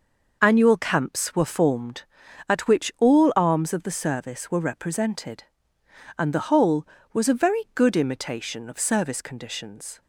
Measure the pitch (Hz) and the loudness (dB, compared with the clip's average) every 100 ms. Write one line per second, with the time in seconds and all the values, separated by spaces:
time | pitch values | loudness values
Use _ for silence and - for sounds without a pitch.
0 | _ _ _ _ 208 226 226 214 - 165 | _ _ _ _ 4 6 6 4 0 -2
1 | 131 - - 180 156 - 160 123 120 123 | -2 -6 -4 -2 -2 2 2 2 -6 -14
2 | _ _ - - - 196 - 214 - _ | _ _ -20 -20 -4 -2 2 2 0 _
3 | 233 294 311 - 170 160 160 180 196 - | 4 6 4 4 2 2 0 -4 -6 -6
4 | 165 127 127 123 - 175 160 - 170 165 | -4 -4 -8 -14 -6 -4 -4 -6 -8 -4
5 | 220 190 - 113 _ _ _ _ _ - | -4 -6 -12 -16 _ _ _ _ _ -20
6 | - - 156 147 - 302 196 151 - _ | -16 -4 -2 -2 2 2 4 0 -4 _
7 | _ 226 226 247 349 440 - - 247 190 | _ -2 0 2 0 0 -6 0 2 2
8 | 135 131 - 117 - 113 117 - - 110 | -2 -4 -8 -10 -10 -12 -12 -8 -2 -2
9 | 147 123 - 123 120 - 107 101 - - | -2 -6 -10 -14 -12 -12 -12 -16 -18 -18